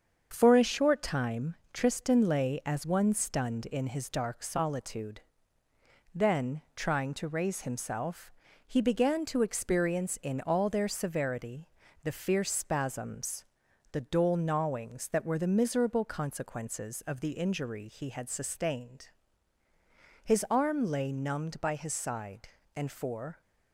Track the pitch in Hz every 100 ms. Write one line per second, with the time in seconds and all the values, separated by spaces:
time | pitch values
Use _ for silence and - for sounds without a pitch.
0 | _ _ _ - 233 247 233 - 190 196
1 | - 143 120 117 143 - _ - 247 -
2 | - 247 202 147 131 143 - 147 160 185
3 | 208 214 - 147 120 117 113 139 131 135
4 | 123 139 117 - - - 160 139 - 113
5 | 107 107 _ _ _ _ _ _ _ _
6 | _ 175 214 160 123 156 _ - - 143
7 | 135 143 160 160 185 185 - 123 - 110
8 | 151 - - - _ - _ 254 226 208
9 | 254 320 311 262 220 - - 180 170 180
10 | 180 - 143 131 - 170 202 208 202 -
11 | 190 160 135 123 120 127 160 _ - -
12 | 156 - - 190 190 - - 151 135 120
13 | 117 113 - - _ _ _ _ _ 151
14 | 123 170 175 175 160 156 160 127 113 123
15 | - 160 160 160 175 202 240 247 240 233
16 | 214 - 147 - - 117 113 - 107 120
17 | - 135 151 - 180 170 127 107 107 -
18 | 143 - 123 - - - 165 123 120 131
19 | - _ _ _ _ _ _ _ _ _
20 | - - - 220 - 240 294 302 214 143
21 | 139 135 139 143 160 - 156 151 156 -
22 | - 117 104 98 - _ _ - 143 -
23 | 135 113 135 - _ _ _